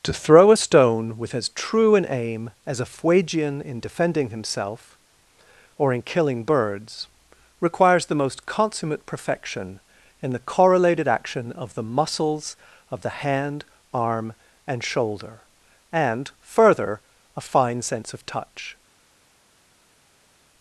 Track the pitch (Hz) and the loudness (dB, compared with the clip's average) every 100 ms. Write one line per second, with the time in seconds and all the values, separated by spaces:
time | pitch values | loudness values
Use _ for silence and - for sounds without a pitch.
0 | - - - 156 202 220 - 160 127 113 | -4 -4 6 8 8 4 4 6 6 2
1 | 113 110 113 123 - - - 220 220 208 | -4 -8 -6 -6 -6 -10 -2 2 4 4
2 | 165 131 117 113 113 _ - 123 123 - | 2 -4 -4 -6 -10 _ -10 -6 -6 -2
3 | 160 180 165 160 147 143 147 120 107 - | 2 2 2 -4 -4 -6 -10 -10 -10 -2
4 | 170 160 123 110 107 - 101 113 - _ | -2 0 -4 -6 -8 -6 -6 -8 -16 _
5 | _ _ _ _ _ _ _ - 139 123 | _ _ _ _ _ _ _ -2 0 0
6 | - 180 151 120 113 151 107 101 110 - | -2 0 0 0 0 2 2 -4 -12 -16
7 | - _ _ _ _ _ 170 - 185 175 | -16 _ _ _ _ _ -4 4 6 6
8 | - 151 135 - - - 214 - 160 151 | 2 -2 -2 -4 -8 -2 -2 -2 -6 -6
9 | - 147 - 135 - 120 92 95 _ _ | -8 -10 -6 -6 -6 -10 -10 -14 _ _
10 | _ _ 139 123 - - 185 185 175 165 | _ _ -6 -6 -4 4 6 6 4 2
11 | 143 113 - 135 117 - 117 - 113 123 | 2 0 -2 -10 -10 -10 -10 -8 -4 -2
12 | 156 - 156 151 - - - - _ 131 | -2 -2 -4 -4 -8 -16 -20 -20 _ -8
13 | 113 - 143 135 143 147 - _ _ 127 | -8 -6 -4 -2 -4 -10 -14 _ _ -4
14 | 117 113 110 110 _ _ - 123 - 147 | -2 -2 -6 -14 _ _ -8 -8 -4 -2
15 | 113 104 107 110 _ _ _ _ _ 165 | -2 -4 -12 -18 _ _ _ _ _ -2
16 | 135 113 139 _ - - 220 160 101 107 | 0 -2 -8 _ -2 6 6 6 -2 -6
17 | _ _ _ - - 147 123 120 - 117 | _ _ _ -16 0 2 2 -2 -6 -8
18 | - - - 117 - - - - _ _ | -10 -14 -10 -10 -10 -16 -18 -20 _ _
19 | _ _ _ _ _ _ _ _ _ _ | _ _ _ _ _ _ _ _ _ _
20 | _ _ _ _ _ _ | _ _ _ _ _ _